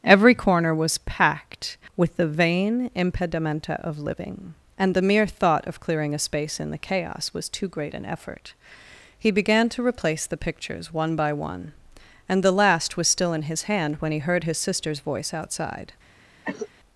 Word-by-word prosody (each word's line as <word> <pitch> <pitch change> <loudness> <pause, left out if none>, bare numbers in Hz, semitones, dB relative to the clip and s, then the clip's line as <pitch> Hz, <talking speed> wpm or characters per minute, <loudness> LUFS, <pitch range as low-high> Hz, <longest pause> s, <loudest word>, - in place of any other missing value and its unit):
Every 205 +6 +10
corner 170 -7 +3
was 160 -1 +1
packed - - 0 0.2
with 175 -3 +1
the 175 - +3
vain 180 +10 +2
impedimenta 165 -4 -2
of 155 -3 -7
living, 175 +4 -9 0.2
and 190 -1 +1
the 185 - +4
mere 205 +3 +5
thought 170 -3 +1
of 175 - -9
clearing 155 -3 -2
a - - -5
space 150 +1 -2
in 75 -1 -6
the 75 - -8
chaos 185 -4 -4
was - - -5
too 200 - -5
great 155 -4 -7
an - - -9
effort. - - -11 0.6
He 220 - +1
began 215 +3 +4
to 245 +1 -4
replace 160 -10 0
the 170 - -6
pictures 165 +1 -8
one 160 0 -2
by 150 -1 0
one; 90 - -8 0.5
and 185 +1 +2
the 190 0 +5
last 190 -5 +4
was 170 -2 +3
still 180 -2 +4
in 160 -1 -3
his 160 +2 -3
hand 160 -8 -1
when 155 0 -3
he 155 - -1
heard 175 +3 0
his 165 -2 -2
sister's 160 -5 -2
voice - - -5
outside. - - -7
170 Hz, 175 wpm, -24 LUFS, 155-190 Hz, 0.6 s, Every